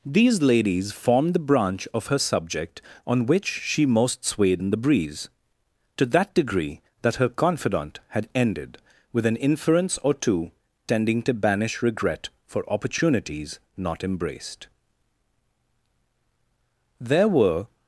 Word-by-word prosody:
These 215 - +4
ladies 105 -7 +3
formed 130 - +2
the 165 -6 -1
branch 95 -10 +1
of 115 -4 -4
her 140 - +1
subject 80 -10 -2 0.2
on 120 -1 0
which 180 +7 +2
she 155 -2 0
most 125 0 +1
swayed 95 -3 +1
in 95 +1 -2
the 105 - +1
breeze; 85 - 0 0.7
to - - +3
that - - +2
degree 75 -1 -1 0.2
that 120 -1 0
her 125 -2 +2
confidant 125 - -2
had 105 +1 -4
ended 105 - -1 0.3
with 115 -1 -1
an 115 0 +2
inference 160 +7 +1
or 140 +2 +1
two 85 - -2 0.3
tending 115 0 +1
to 135 - +1
banish 110 0 -1
regret 120 -2 -1 0.2
for - - -6
opportunities 75 0 -2 0.2
not 90 -1 -5
embraced. 95 -1 -7 2.3
There 150 - +4
were 485 - +3
120 Hz, 130 wpm, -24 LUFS, 95-145 Hz, 2.3 s, These